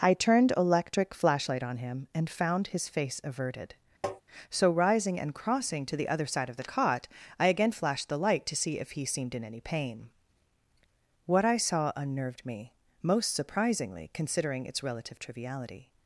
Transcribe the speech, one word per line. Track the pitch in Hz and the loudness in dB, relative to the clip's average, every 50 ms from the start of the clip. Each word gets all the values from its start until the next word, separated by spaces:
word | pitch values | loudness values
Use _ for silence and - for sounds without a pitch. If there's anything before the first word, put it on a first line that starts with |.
| - | 6
I | 185 185 | 4 4
turned | - - 226 226 233 247 254 - | 6 6 6 8 8 6 6 4
electric | - 180 175 170 170 175 - - 202 190 - - | 4 4 4 4 4 2 0 0 0 0 0 -2
flashlight | - - 165 143 143 - - 131 127 | 2 4 4 4 4 0 -2 -2 -4
on | 127 123 123 | -4 -4 -6
him | 117 123 123 123 135 135 _ - | -6 -6 -6 -6 -8 -10 _ -4
and | 160 165 | -2 -2
found | 160 - - 180 165 175 185 196 | -2 -2 -2 -2 0 0 -2 -2
his | - - 175 - - | -4 -4 -6 -6 -4
face | - 160 143 131 - - - | -4 -4 -4 -4 -6 -8 -8
averted; | 147 123 135 131 127 127 - 95 - - _ _ _ _ _ - - - - _ _ - - - _ | -8 -6 -4 -6 -6 -6 -8 -14 -14 -16 _ _ _ _ _ -8 -8 -8 -10 _ _ -20 -20 -16 _
so | - - 196 180 | 0 4 4 4
rising | 165 170 175 190 220 226 190 190 180 - | 6 6 4 4 4 4 2 0 -2 -2
and | - 147 143 | -4 -4 -6
crossing | - - 214 247 269 240 - - 147 135 | -4 -2 -2 0 0 0 -2 -4 -4 -4
to | - 156 | -4 -2
the | 147 147 | -2 0
other | - 147 156 151 | -2 0 -2 -2
side | 135 - 147 127 | -2 -2 -2 -2
of | 123 117 | -4 -6
the | 127 127 | -10 -10
cot, | - - 262 269 175 123 123 - - - - - - - | -4 0 2 2 2 2 0 -4 -12 -20 -20 -20 -20 -2
I | - 170 | 2 4
again | 185 180 160 208 233 | 4 4 4 2 2
flashed | 220 - 170 147 139 - - | 2 0 -2 -2 -2 -2 -4
the | - 147 | -4 -2
light | 143 180 214 196 147 - | 0 2 2 2 2 0
to | - 151 | -4 -4
see | - - 170 151 - | -2 -2 -2 -2 -4
if | 131 - | -6 -6
he | - 151 139 | -6 -6 -4
seemed | - - 143 131 123 131 | -4 -4 -4 -4 -4 -4
in | 120 113 | -6 -8
any | 110 113 117 | -8 -10 -12
pain. | _ - 165 156 143 123 113 113 110 117 _ _ _ _ _ _ _ _ _ _ _ _ _ _ _ _ _ _ _ _ _ _ _ | _ -4 -2 -2 -2 -4 -6 -10 -16 -18 _ _ _ _ _ _ _ _ _ _ _ _ _ _ _ _ _ _ _ _ _ _ _
What | - 175 190 202 | 2 4 4 6
I | 233 240 | 4 2
saw | 226 - - 180 160 151 143 - | 2 0 0 0 2 0 0 -2
unnerved | - 143 139 135 135 131 127 123 - - | -2 -4 -4 -2 -2 -4 -4 -6 -8 -10
me | 131 117 101 113 123 _ _ _ _ _ _ | -8 -8 -8 -10 -14 _ _ _ _ _ _
most | - 165 190 233 220 - - | 0 2 2 2 2 0 -2
surprisingly, | - 185 - - 202 220 240 226 - 135 95 95 85 80 - - | -2 -4 -2 0 0 2 2 2 0 -2 -6 -6 -10 -12 -10 -4
considering | - 160 139 - 175 156 147 135 131 127 | -4 -2 0 0 0 0 0 -4 -4 -6
its | - - - | -6 -6 -4
relative | 135 135 120 113 - - 123 _ | -4 -4 -6 -6 -8 -12 -14 _
triviality. | - - 120 120 117 123 135 135 123 110 92 - 131 _ _ _ _ | -14 -12 -10 -10 -8 -8 -8 -8 -8 -10 -12 -16 -18 _ _ _ _